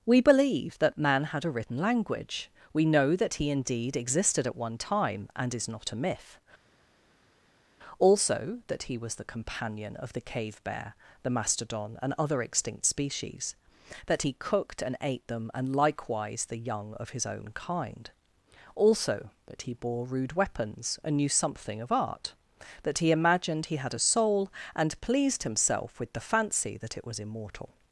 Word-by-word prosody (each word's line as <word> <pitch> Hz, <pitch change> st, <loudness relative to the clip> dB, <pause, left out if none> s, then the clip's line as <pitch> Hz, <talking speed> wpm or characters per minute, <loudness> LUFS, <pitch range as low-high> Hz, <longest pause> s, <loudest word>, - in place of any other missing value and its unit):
We 240 Hz, +2 st, +9 dB
believe 275 Hz, +1 st, +5 dB
that 155 Hz, -, +3 dB
Man 145 Hz, -1 st, +4 dB
had 155 Hz, 0 st, -4 dB
a 165 Hz, -, 0 dB
written 120 Hz, -1 st, -5 dB
language. 220 Hz, -, -1 dB, 0.2 s
We 155 Hz, +1 st, +4 dB
know 150 Hz, 0 st, +6 dB
that 225 Hz, +3 st, 0 dB
he 145 Hz, -2 st, -1 dB
indeed 130 Hz, -1 st, -2 dB
existed 145 Hz, +2 st, +3 dB
at 125 Hz, -, -4 dB
one 115 Hz, 0 st, -6 dB
time, 190 Hz, -, -1 dB
and 125 Hz, -2 st, -2 dB
is 115 Hz, -4 st, -3 dB
not 110 Hz, -1 st, -6 dB
a -, -, -8 dB
myth; -, -, -5 dB, 1.6 s
also, 200 Hz, +3 st, +5 dB
that -, -, -4 dB
he 130 Hz, -3 st, -6 dB
was 115 Hz, -1 st, -6 dB
the -, -, -11 dB
companion 105 Hz, -3 st, -7 dB
of 125 Hz, -4 st, -11 dB
the 125 Hz, -, -6 dB
cave 110 Hz, -2 st, -7 dB
bear, -, -, -7 dB, 0.3 s
the 130 Hz, -, -1 dB
mastodon, 115 Hz, -1 st, -1 dB
and 135 Hz, +2 st, -2 dB
other 150 Hz, -5 st, +1 dB
extinct 110 Hz, -2 st, 0 dB
species; 140 Hz, -1 st, 0 dB, 0.5 s
that -, -, +1 dB
he 140 Hz, -, 0 dB
cooked 200 Hz, +9 st, -2 dB
and 125 Hz, 0 st, -3 dB
ate 135 Hz, -4 st, -3 dB
them 115 Hz, -1 st, -6 dB
and 130 Hz, +1 st, -2 dB
likewise 120 Hz, -6 st, 0 dB
the 115 Hz, -, -8 dB
young 105 Hz, -2 st, -7 dB
of 120 Hz, 0 st, -10 dB
his 125 Hz, -4 st, -2 dB
own 105 Hz, 0 st, -8 dB
kind; 175 Hz, 0 st, -6 dB, 0.6 s
also, 215 Hz, +1 st, +3 dB, 0.2 s
that -, -, -14 dB
he 125 Hz, -, -7 dB
bore 120 Hz, 0 st, -4 dB
rude 130 Hz, +2 st, -3 dB
weapons, 120 Hz, -, -1 dB
and 150 Hz, -2 st, +1 dB
knew 145 Hz, 0 st, +2 dB
something 135 Hz, -9 st, +1 dB
of 120 Hz, -, -5 dB
art; -, -, -1 dB, 0.5 s
that -, -, 0 dB
he 165 Hz, -1 st, +5 dB
imagined 165 Hz, -1 st, +3 dB
he 160 Hz, -, -3 dB
had 125 Hz, -4 st, -5 dB
a -, -, -6 dB
soul, 205 Hz, -, +4 dB, 0.2 s
and 155 Hz, -1 st, 0 dB
pleased 270 Hz, +1 st, +2 dB
himself -, -, +2 dB
with -, -, -6 dB
the -, -, -5 dB
fancy 210 Hz, -, +1 dB
that 110 Hz, +1 st, -9 dB
it -, -, -11 dB
was 115 Hz, -2 st, -6 dB
immortal. 105 Hz, -2 st, -11 dB
130 Hz, 170 wpm, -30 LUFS, 115-165 Hz, 1.6 s, We